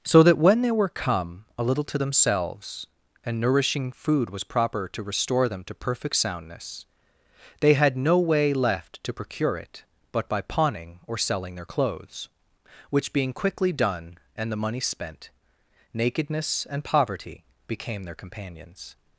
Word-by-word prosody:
So 160 -1 +10
that 170 0 +8
when 190 +9 +6
they 245 -1 +2
were 210 -4 +2
come 95 - -3
a 120 - -2
little 130 +5 +1
to 145 0 -4
themselves, 140 0 +2 0.4
and 115 -1 -3
nourishing 130 +2 +1
food 140 -7 0
was 100 +1 -7
proper 115 -5 -1
to 110 - -9
restore 125 +5 +1
them 95 -3 -9
to - - -10
perfect 125 +4 -4
soundness, 85 -1 -3 0.7
they 150 0 +7
had 140 -2 +4
no 160 +7 +4
way 150 -5 +3
left 130 -3 -2
to - - -5
procure - - -3
it - - -15 0.3
but - - -3
by - - -1
pawning 85 +1 -2
or 115 0 -6
selling 90 -4 -1
their 85 -1 -11
clothes, 90 - -4 0.6
which 140 0 0
being 130 -3 0
quickly 190 +1 0
done 90 - -2 0.2
and 110 +1 -4
the - - -2
money 110 +4 -3
spent, - - -5 0.6
nakedness 145 +7 -1
and 140 +1 -6
poverty 125 - -1 0.2
became 105 -3 -6
their 85 -1 -10
companions. 90 -3 -14
125 Hz, 155 wpm, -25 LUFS, 100-145 Hz, 0.7 s, So